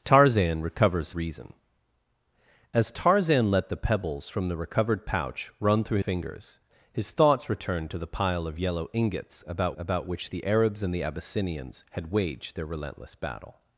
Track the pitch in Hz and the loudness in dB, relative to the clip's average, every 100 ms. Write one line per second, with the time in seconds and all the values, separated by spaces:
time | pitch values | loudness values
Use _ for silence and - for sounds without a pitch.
0 | - 139 143 113 87 80 82 - 107 87 | 8 8 8 6 2 0 -2 4 4 4
1 | 76 85 82 76 50 - _ _ _ _ | -4 -4 -4 -6 -16 -20 _ _ _ _
2 | _ _ _ _ _ _ _ 117 110 - | _ _ _ _ _ _ _ 0 0 2
3 | 170 202 165 139 107 95 - 78 - 104 | 4 4 4 4 4 2 2 -4 0 0
4 | 85 71 - 107 90 82 82 - 110 104 | 0 -6 -6 -4 -2 -4 -2 0 2 0
5 | - 92 67 - - _ 104 107 107 104 | 0 -4 -4 -8 -14 _ 2 2 2 0
6 | 98 90 76 - - - _ _ _ - | 0 -2 -4 -12 -18 -20 _ _ _ -8
7 | 104 - 151 135 - 104 - 87 80 90 | -6 4 4 4 -2 -4 -2 -4 -4 -8
8 | 82 - 98 87 82 80 92 85 82 113 | -8 -2 0 0 -4 -4 -2 -2 -2 0
9 | 113 85 - - - 85 90 - 85 90 | 0 -2 -8 -14 -8 -2 -2 -2 -4 -4
10 | 92 87 - 92 95 110 113 104 95 87 | -2 -8 -6 -6 0 2 2 0 -2 -2
11 | 76 76 - 110 95 78 64 - _ - | -2 -6 -6 -4 -2 -4 -8 -14 _ -10
12 | 82 104 87 64 - - 78 82 71 - | -2 -2 -2 -6 -10 -8 -6 -6 -8 -10
13 | 62 - 78 53 - _ _ | -18 -10 -8 -8 -14 _ _